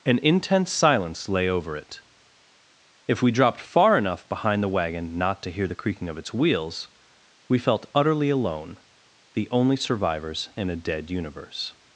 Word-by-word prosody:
An 125 -2 +4
intense 185 +4 +3
silence 135 - +2
lay 95 -1 +1
over 85 -4 -2
it. 75 - -12 1.1
If - - 0
we 125 -1 +5
dropped 130 +3 +3
far - - +5
enough - - -2
behind 105 -1 0
the - - 0
wagon 85 -3 -3
not 95 +2 -1
to 90 - -6
hear 100 +2 -2
the 90 - -8
creaking 95 -3 -5
of 80 - -9
its 80 - -10
wheels, 80 +1 0 0.6
we 125 0 +3
felt 130 +1 0
utterly 145 0 +3
alone, 85 - -3 0.5
the 105 - -3
only 125 +2 +4
survivors 80 - -2
in 95 -4 -3
a - - -5
dead 80 0 -6
universe. 85 -6 -7
100 Hz, 165 wpm, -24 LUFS, 85-130 Hz, 1.1 s, we